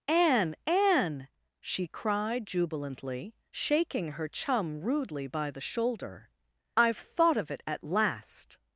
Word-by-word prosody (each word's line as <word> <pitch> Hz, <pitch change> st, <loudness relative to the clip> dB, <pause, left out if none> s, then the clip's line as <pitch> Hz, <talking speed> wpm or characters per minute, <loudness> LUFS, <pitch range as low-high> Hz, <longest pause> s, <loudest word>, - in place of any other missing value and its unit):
"Anne! 275 Hz, -, +4 dB
Anne!" 330 Hz, -, +3 dB, 0.3 s
she 180 Hz, -, -2 dB
cried 215 Hz, +5 st, -2 dB
jubilantly, 150 Hz, -, -4 dB, 0.2 s
shaking 295 Hz, -, +1 dB
her 155 Hz, +1 st, -5 dB
chum 175 Hz, -, 0 dB
rudely 225 Hz, -, -2 dB
by 150 Hz, +2 st, -3 dB
the 135 Hz, -, -12 dB
shoulder. 230 Hz, -, -2 dB, 0.5 s
"I've 230 Hz, -1 st, +6 dB
thought 335 Hz, -1 st, +3 dB
of -, -, -2 dB
it -, -, -6 dB
at -, -, -4 dB
last!" -, -, -2 dB
200 Hz, 125 wpm, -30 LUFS, 150-255 Hz, 0.5 s, I've